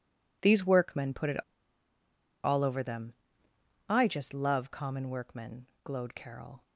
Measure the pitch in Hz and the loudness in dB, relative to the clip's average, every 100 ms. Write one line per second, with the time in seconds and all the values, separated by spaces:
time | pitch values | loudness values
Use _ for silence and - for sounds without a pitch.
0 | _ _ _ _ 202 214 185 185 175 143 | _ _ _ _ 6 6 6 6 6 -2
1 | 139 135 147 139 - _ _ _ _ _ | -4 -2 -4 -4 -8 _ _ _ _ _
2 | _ _ _ _ - 143 139 127 127 117 | _ _ _ _ 0 2 0 -2 -6 -6
3 | 113 - _ _ _ _ _ _ - 220 | -10 -14 _ _ _ _ _ _ -2 2
4 | 247 147 - 139 139 139 123 - 139 135 | 2 0 -6 -2 0 0 -2 -8 -6 -4
5 | 131 127 120 123 113 117 123 _ - 135 | -4 -6 -8 -12 -12 -14 -16 _ -8 -6
6 | 123 - 120 120 - 131 _ | -6 -10 -14 -14 -14 -16 _